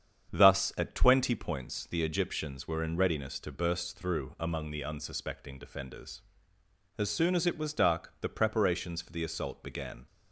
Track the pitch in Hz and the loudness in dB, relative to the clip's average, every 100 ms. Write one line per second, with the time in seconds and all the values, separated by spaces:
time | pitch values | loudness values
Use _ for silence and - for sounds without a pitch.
0 | _ _ - 85 98 95 - - 82 - | _ _ -8 8 8 8 -2 -2 -4 6
1 | 123 131 127 113 - 71 62 - - 85 | 8 8 2 -2 -2 -6 -6 -12 -4 0
2 | 80 82 90 - 76 67 - 80 80 82 | 0 0 -2 -2 -6 -8 -4 -2 -2 2
3 | 92 76 67 - 78 69 85 87 - - | 2 2 -4 -8 -10 -2 0 0 -4 -6
4 | 90 82 67 - 82 82 78 76 71 73 | -2 -2 -4 -6 -4 -2 -4 -6 -6 -6
5 | - 78 - 67 - 67 67 71 65 60 | -8 -8 -8 -8 -12 -12 -10 -10 -10 -12
6 | 57 - - _ _ _ _ _ _ - | -14 -16 -20 _ _ _ _ _ _ -4
7 | 104 - 170 180 175 147 151 - 92 82 | -4 0 2 2 0 -2 -6 2 2 2
8 | - _ - - 110 113 95 87 90 85 | -6 _ -8 0 0 4 2 2 -2 -8
9 | - 85 80 - 71 - 76 71 65 55 | -6 -6 -6 -4 -6 -6 -10 -8 -10 -12
10 | 64 _ _ | -18 _ _